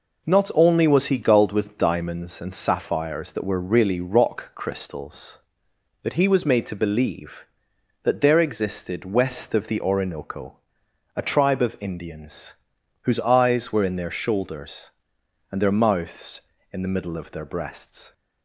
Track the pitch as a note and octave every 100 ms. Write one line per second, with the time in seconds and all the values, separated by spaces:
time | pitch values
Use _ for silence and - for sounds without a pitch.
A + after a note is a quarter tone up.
0 | _ _ - F#3+ F#3+ - E3+ E3+ D#3+ C#3
1 | C#3 C3 A2 G#2+ G2+ G2+ G2+ - E2+ F2
2 | E2+ E2+ F2 - F2+ - - F2+ - D#2+
3 | D#2+ D#2 D#2 - F#2+ F#2 F2+ A#2 G#2 F2+
4 | F2+ A2 A#2+ - - - - - - D2
5 | C#2+ - - - _ _ _ _ _ _
6 | B2 D#3+ G3 F#3+ C#3+ B2 A2+ G2+ G#2 G#2+
7 | B2 - D2 - - _ _ _ _ _
8 | B2 - C#3+ D#3+ D#3+ - G#2 - - F2
9 | F#2 G#2 C3 - - A2 G2 G#2+ F#2+ G2
10 | F#2+ D#2+ - D2+ C2 _ _ _ _ _
11 | _ - - D3+ C#3 C3 A#2+ - G2 F2
12 | E2 D#2 D2+ - - - _ _ _ _
13 | - A2+ A2 B2+ B2 B2 - G#2+ F#2+ F2+
14 | E2+ - - G#2 F#2 D2+ D2 - - _
15 | _ _ _ _ _ G2 G2+ G2+ A2+ F#2
16 | E2+ - - - _ _ _ F#2 F#2 F#2+
17 | E2+ E2 D#2 D#2+ D2+ F2 C#2+ - - -
18 | - _ _ _